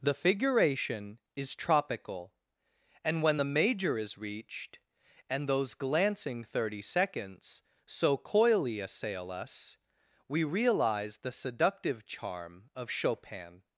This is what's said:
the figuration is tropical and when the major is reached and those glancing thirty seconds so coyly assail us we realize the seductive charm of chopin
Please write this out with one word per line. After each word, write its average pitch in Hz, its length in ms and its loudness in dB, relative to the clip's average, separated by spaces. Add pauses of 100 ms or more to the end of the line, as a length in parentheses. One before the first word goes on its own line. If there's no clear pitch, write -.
the 139 120 4
figuration 165 1040 2 (160)
is 139 180 -2
tropical 110 800 0 (680)
and 160 180 0
when 156 160 4
the 147 80 2
major 165 540 2
is 107 200 -6
reached 104 640 -10 (500)
and 139 200 -2
those 135 260 0
glancing 143 720 0
thirty 107 360 -2
seconds 107 800 -4 (220)
so 143 320 2
coyly 202 640 4
assail 95 500 -4
us - 480 -6 (520)
we 160 140 0
realize 143 760 2
the 131 140 -6
seductive 131 760 0
charm 90 680 -10
of 123 160 -8
chopin 92 720 -4 (140)